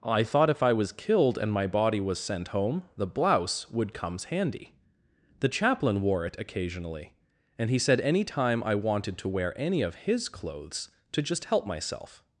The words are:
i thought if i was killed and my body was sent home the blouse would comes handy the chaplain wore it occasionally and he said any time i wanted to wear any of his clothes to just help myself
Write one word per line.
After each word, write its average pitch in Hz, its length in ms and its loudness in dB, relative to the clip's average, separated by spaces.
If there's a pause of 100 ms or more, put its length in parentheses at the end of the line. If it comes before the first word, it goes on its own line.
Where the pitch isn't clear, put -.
i 113 200 4
thought 151 260 4
if 147 140 2
i 123 100 6
was 107 180 2
killed 156 460 2
and 107 140 0
my 98 160 2
body 107 320 2
was 95 200 0
sent 92 300 -4
home 117 480 -2
the 101 100 -2
blouse 135 640 0
would 107 240 -2
comes 87 320 -6
handy - 480 -4 (680)
the 135 80 2
chaplain 139 520 2
wore 95 240 2
it - 140 -8
occasionally 87 760 -6 (420)
and 113 120 -2
he 127 80 2
said 123 240 4
any 170 220 2
time 120 400 0
i 107 120 2
wanted 104 440 0
to 98 100 -4
wear 92 280 -2
any 160 240 0
of 87 140 -2
his 226 340 -2
clothes 76 600 -10 (220)
to 151 100 -2
just 170 240 -4
help 202 220 0
myself - 560 -8 (160)